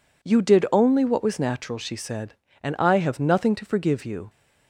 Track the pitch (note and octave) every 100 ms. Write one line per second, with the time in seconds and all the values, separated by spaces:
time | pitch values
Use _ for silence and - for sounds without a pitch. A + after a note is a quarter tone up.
0 | _ _ F3 A3+ G3 G3 - G3 B3 C4+
1 | B3+ G3 G#3+ - B2+ B2 - A#2 - A2+
2 | - A2+ G#2+ _ _ _ C#3 C#3+ F3 F#3+
3 | D#3+ B2+ D3 F#3 A#3 G#3 - G#3 E3 C#3
4 | B2 G2 F#2+ _ _ _